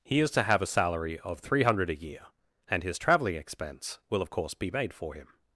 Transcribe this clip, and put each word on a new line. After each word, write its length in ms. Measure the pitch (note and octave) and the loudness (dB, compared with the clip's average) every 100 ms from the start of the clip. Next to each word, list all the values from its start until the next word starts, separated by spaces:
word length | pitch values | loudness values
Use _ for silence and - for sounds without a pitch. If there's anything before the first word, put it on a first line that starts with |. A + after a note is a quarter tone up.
He 160 | - C#3 | 0 2
is 120 | D3+ | 2
to 120 | - | 2
have 180 | G#2+ G2+ | 4 4
a 60 | F#2+ | 4
salary 520 | - F2 E2 E2 D#2+ | 2 2 0 -2 -6
of 200 | F#2+ E2+ | -8 -8
three 240 | - C#3 | 0 4
hundred 260 | A#2+ G#2 F2 | 4 4 0
a 60 | |
year, 260 | D2+ D#2+ C#2+ - _ _ _ _ | -2 -6 -12 -16 _ _ _ _
and 160 | F2+ | -2
his 140 | F2+ E2 | -2 -2
travelling 380 | - E3 A#2 | 2 4 2
expense 640 | D#2+ - - D2+ C2+ - - _ | -4 -8 -10 -10 -8 -12 -14 _
will 120 | G#2 | -2
of 80 | F2 | 0
course 240 | - D#2 | -4 -4
be 180 | - F#2+ | -6 -4
made 220 | C3 A2 | -2 -4
for 200 | - D#2 | -6 -10
him. 140 | D2+ - _ _ | -10 -16 _ _